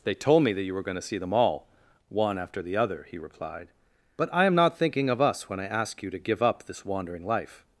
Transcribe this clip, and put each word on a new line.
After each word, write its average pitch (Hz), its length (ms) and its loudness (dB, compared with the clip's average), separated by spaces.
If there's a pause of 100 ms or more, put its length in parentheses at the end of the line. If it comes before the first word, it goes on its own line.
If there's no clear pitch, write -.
"They 104 100 -2
told 151 300 6
me 113 100 2
that 95 100 -4
you 95 100 -4
were 95 100 -4
going 92 120 -6
to 87 60 -6
see - 160 -6
them 90 160 -4
all, 107 340 2 (420)
one 104 280 0
after 92 240 -8
the 90 160 -4
other," 98 320 -2
he - 80 -12
replied, 82 520 -12 (480)
"but 156 160 -2
I 180 120 4
am 185 100 4
not 170 220 4
thinking 139 320 0
of 120 120 2
us 131 280 2
when 95 100 -6
I 95 60 -6
ask 107 360 -4
you 98 80 -6
to 92 100 -8
give 104 220 0
up 117 220 2
this - 220 -14
wandering 90 400 -6
life." 104 400 -6 (140)